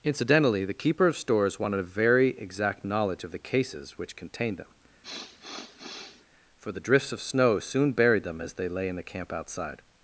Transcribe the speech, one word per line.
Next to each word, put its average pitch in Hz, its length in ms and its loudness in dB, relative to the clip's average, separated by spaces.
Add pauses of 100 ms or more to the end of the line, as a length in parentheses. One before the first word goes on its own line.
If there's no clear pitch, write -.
Incidentally 139 600 4
the 95 80 -6
keeper 165 340 2
of 165 80 2
stores 101 440 0
wanted 101 200 0
a 95 40 -2
very 113 460 4 (100)
exact 98 440 -4
knowledge 101 400 -2
of 85 80 -10
the 85 60 -10
cases 87 640 -4
which - 160 -10
contained 98 420 -6
them, - 160 -16 (1900)
for 107 120 -8
the 92 80 -8
drifts 131 320 2
of 110 100 -8
snow 123 380 4
soon 139 320 0
buried 117 320 4
them 82 180 -6
as 85 120 -8
they 92 160 -4
lay 92 180 -4
in 92 80 -4
the 87 80 -8
camp 92 300 -10
outside. 80 480 -8 (220)